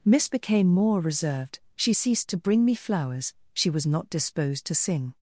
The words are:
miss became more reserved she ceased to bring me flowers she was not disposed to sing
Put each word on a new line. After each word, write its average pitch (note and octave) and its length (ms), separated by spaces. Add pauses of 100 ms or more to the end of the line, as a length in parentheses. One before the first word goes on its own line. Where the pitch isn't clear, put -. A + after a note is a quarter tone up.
miss B3 240
became G#3+ 400
more G3 320
reserved D3 600 (160)
she - 180
ceased - 380
to G3 80
bring G#3+ 280
me A#3+ 100
flowers C3 580 (220)
she - 160
was D3+ 160
not D3+ 240
disposed C#3+ 560
to E3 80
sing C3 400 (200)